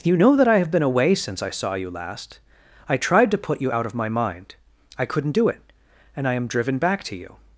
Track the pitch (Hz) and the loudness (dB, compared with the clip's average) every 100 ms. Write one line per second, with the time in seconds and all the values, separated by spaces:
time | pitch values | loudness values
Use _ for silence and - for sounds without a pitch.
0 | 170 175 214 285 240 214 170 170 143 127 | 2 4 6 6 4 4 2 2 2 2
1 | 143 190 - 95 95 - 104 95 92 87 | 2 0 -2 -6 -8 -6 -4 -4 -6 -8
2 | 87 104 - - _ _ _ - - 135 | -10 -12 -16 -20 _ _ _ -20 -4 -2
3 | - 185 233 196 - 147 131 120 113 113 | 4 4 4 0 -2 -2 -2 -2 -4 -4
4 | 110 113 113 87 95 - _ _ _ - | -2 0 -2 -4 -16 -20 _ _ _ -6
5 | 127 156 143 170 226 - _ _ _ _ | -4 -2 0 0 0 -2 _ _ _ _
6 | _ - 135 123 120 123 117 131 170 196 | _ -6 -2 -2 -2 -2 -2 0 -2 -2
7 | - 92 87 - _ | -6 -12 -14 -20 _